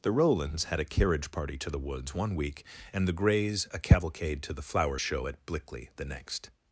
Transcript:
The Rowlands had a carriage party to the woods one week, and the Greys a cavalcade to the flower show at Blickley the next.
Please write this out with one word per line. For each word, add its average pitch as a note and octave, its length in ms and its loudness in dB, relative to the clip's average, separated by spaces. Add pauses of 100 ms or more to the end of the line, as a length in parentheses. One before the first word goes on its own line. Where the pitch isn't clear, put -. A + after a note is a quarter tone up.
The - 100 2
Rowlands G2 540 2
had D#2+ 140 -2
a D2+ 60 -2
carriage E2 440 2
party D2 280 -6
to C#2 120 -6
the C#2+ 100 -4
woods C2+ 360 -6
one G2+ 200 -2
week, D2 280 -4 (280)
and F#2+ 160 2
the F#2 60 2
Greys G#2 580 2
a F#2+ 80 -6
cavalcade D#2+ 640 4
to - 100 -8
the C#2 100 -8
flower D2 340 0
show C2+ 320 -4
at C#2 200 -10
Blickley D#2 500 -8
the C#2+ 100 -8
next. - 460 -10 (200)